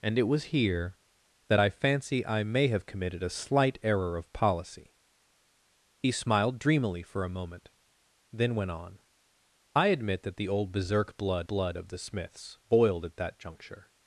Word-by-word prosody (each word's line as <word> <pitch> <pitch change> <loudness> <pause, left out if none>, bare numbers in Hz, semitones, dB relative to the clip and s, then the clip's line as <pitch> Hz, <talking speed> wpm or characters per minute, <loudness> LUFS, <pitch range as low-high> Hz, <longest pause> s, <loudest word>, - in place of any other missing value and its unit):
And 110 +2 0
it 125 - +6
was 150 +1 +1
here 95 - 0 0.5
that 105 -1 +6
I 100 0 +7
fancy 135 +3 0
I 110 -1 0
may 130 +6 +3
have 105 -4 -1
committed 90 -3 -6
a 90 - -2
slight 135 +7 +2
error 95 -5 +1
of 85 0 -9
policy." 95 -5 -1 1.0
He 130 - +1
smiled 115 +1 +2
dreamily 120 - +2
for 95 +1 -5
a 90 0 -8
moment, 90 -1 -10 0.6
then 120 +1 0
went 100 -4 -2
on. 90 +4 -12 0.8
"I 200 - +6
admit 110 - +1
that 95 -2 -8
the 105 - -3
old 100 0 -1
Berserk 105 +3 -1
blood 90 -4 -2
blood 90 -3 -2
of 90 +1 -11
the 90 - -10
Smiths - - -10
boiled 105 -7 +5
at 85 - -12
that - - -6
juncture. - - -16
100 Hz, 170 wpm, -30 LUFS, 90-115 Hz, 1.0 s, I